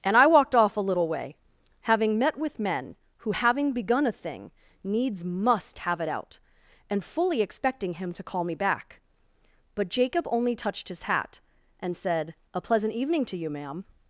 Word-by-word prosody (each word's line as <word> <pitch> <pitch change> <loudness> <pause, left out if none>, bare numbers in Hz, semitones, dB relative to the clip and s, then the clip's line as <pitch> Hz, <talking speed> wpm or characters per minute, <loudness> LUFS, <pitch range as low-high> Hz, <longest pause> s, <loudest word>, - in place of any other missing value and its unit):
And 195 +4 +4
I 270 - +11
walked 295 -4 +7
off 220 -2 +6
a 205 -2 -1
little 180 -3 +2
way, 160 - -5 0.5
having 220 -1 +3
met 280 +6 +2
with 300 -4 -5
men 195 -4 -3 0.2
who, 215 -3 -3
having 255 +6 +3
begun 245 +3 +2
a - - +2
thing, - - -11 0.3
needs 205 -2 -2
must 200 +5 +1
have 175 0 -2
it 165 -1 -2
out, - - -7 0.5
and 200 -1 -1
fully 335 - 0
expecting 210 -3 -1
him 180 0 -7
to 195 - -10
call 180 -2 -3
me 170 -1 -4
back. 195 +2 -2 0.7
But 205 -4 -2
Jacob 255 - +1
only 240 +1 +1
touched 210 -3 -5
his 180 -2 -7
hat, - - -1 0.4
and 175 -1 -4
said, 165 -3 -2 0.2
"A 180 - -2
pleasant 220 +1 +1
evening 270 +6 0
to 190 -5 -6
you, 160 -2 -5
ma'am." 145 +5 -8
210 Hz, 185 wpm, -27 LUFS, 180-245 Hz, 0.7 s, I